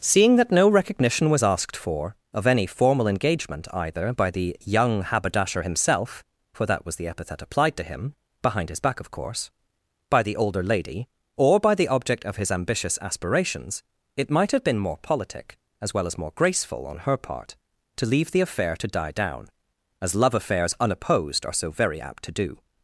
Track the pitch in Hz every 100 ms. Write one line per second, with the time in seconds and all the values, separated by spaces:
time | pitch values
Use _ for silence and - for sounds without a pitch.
0 | - 190 220 247 240 180 202 202 - -
1 | 120 - 156 151 107 92 - - - 76
2 | 82 - _ 107 110 123 92 - 127 139
3 | 107 98 147 165 - 76 - 92 82 85
4 | 98 123 92 92 90 - - 107 120 107
5 | 90 113 95 101 95 90 85 82 - 107
6 | 107 - _ _ _ - 104 98 85 -
7 | 85 82 85 - - - 156 - 82 73
8 | 127 - _ _ 123 98 82 82 139 -
9 | - - 65 - - _ _ _ _ _
10 | _ 127 104 107 107 95 92 107 80 98
11 | 123 _ _ - 139 202 214 196 170 131
12 | - 120 - 101 101 90 87 113 87 -
13 | 95 - 87 143 180 73 62 - _ _
14 | _ - 135 151 208 269 180 110 95 76
15 | - 147 95 - - - _ _ 107 104
16 | 87 82 78 - 175 180 - 60 67 76
17 | 139 135 - 65 - - _ _ _ -
18 | 117 135 160 185 180 - 87 82 104 92
19 | 78 87 98 64 50 _ _ _ _ _
20 | 92 98 127 117 - 92 85 - 117 92
21 | - 143 76 - - - 82 78 107 78
22 | 65 - - 87 92 - _ _